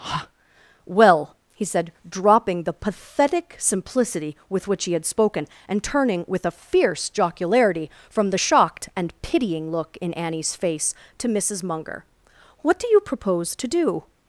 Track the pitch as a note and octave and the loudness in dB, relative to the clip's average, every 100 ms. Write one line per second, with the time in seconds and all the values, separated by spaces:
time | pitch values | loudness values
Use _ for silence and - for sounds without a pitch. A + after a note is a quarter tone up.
0 | - - - _ _ _ _ _ - F3+ | -6 -8 -8 _ _ _ _ _ -2 6
1 | G#3+ E3 D#3 _ _ _ G#3 F3+ E3+ _ | 6 6 0 _ _ _ -2 -2 -4 _
2 | E3+ F#3+ G3+ A3 G#3 F3 E3+ - G#3+ - | -14 0 4 4 4 -4 -4 -6 -8 -8
3 | - - C#4+ F4 - - - F#3+ - B3+ | -8 0 2 0 -4 -4 -2 -2 -2 -2
4 | A#3 E3+ D3+ - _ F#3+ G3 F#3+ - E3+ | -2 -4 -8 -12 _ -6 -2 -4 -2 -2
5 | D#3+ - G#3+ E3+ D3 - - G3+ - C#4+ | -2 0 0 0 -8 -14 -4 -4 0 0
6 | C4 F3+ - F#3 E3+ - - F4+ E4 D3 | 0 0 -2 -4 -4 -6 0 2 2 0
7 | - - F3 - F3 A#3+ A3 E3 D#3 - | -6 -2 -2 -2 2 4 4 0 -8 -14
8 | - - G3+ F#3+ - D4 F3 - - - | -6 -2 0 0 2 4 4 0 -10 -6
9 | F3 _ - E4+ A3 D#3+ D#3+ E3 D#3 - | -6 _ -2 0 0 -2 -4 -4 -6 -8
10 | F3 E3 E3+ D#3+ D#3 - F3+ D#3 - - | -8 -4 -6 -4 -6 -2 -4 0 -2 -4
11 | - _ B3 G#3 - G3+ F3+ D#3+ - - | -16 _ -2 0 -2 -4 -6 -6 -8 -14
12 | _ _ _ _ - _ D4 F#4 B4 G#4+ | _ _ _ _ -20 _ 0 0 4 2
13 | - C4 G3+ F3 E3+ - B3 E4+ D4+ E3 | 2 -6 -2 -2 -2 -6 -2 0 0 -2
14 | - _ | -10 _